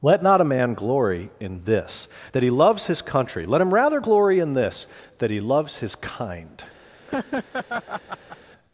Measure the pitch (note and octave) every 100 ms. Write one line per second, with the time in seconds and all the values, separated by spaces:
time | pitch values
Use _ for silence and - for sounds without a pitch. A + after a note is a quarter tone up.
0 | C#3+ F#3+ F#3 F#3+ D#3 C3 B2 G#2 G#2 C3+
1 | A2 F2 G2+ - G2 F#2 F#2 G#2+ - -
2 | - - - C3 B2 B2 F3+ G#3 - E3
3 | - C#3 B2 - E2 D3 F#3 G3+ C#4+ D4
4 | A3 G#3 G3+ F#3+ D#3+ C3+ G#2 - - -
5 | - _ A2+ G#2+ G#2+ C#3+ D3+ - G#2+ -
6 | - - A2+ F2 E2 - - - - -
7 | - C#4 - C4 - B3+ - A#3 - -
8 | - - - - - - _